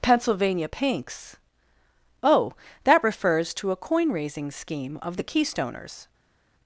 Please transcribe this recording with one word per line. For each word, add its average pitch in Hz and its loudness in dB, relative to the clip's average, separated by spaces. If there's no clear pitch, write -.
"Pennsylvania 196 2
pinks? - -4
Oh, 220 4
that - 6
refers 170 2
to 196 -2
a 185 0
coin 320 0
raising 147 -4
scheme 143 -8
of 175 -8
the - -6
Keystoners. - -4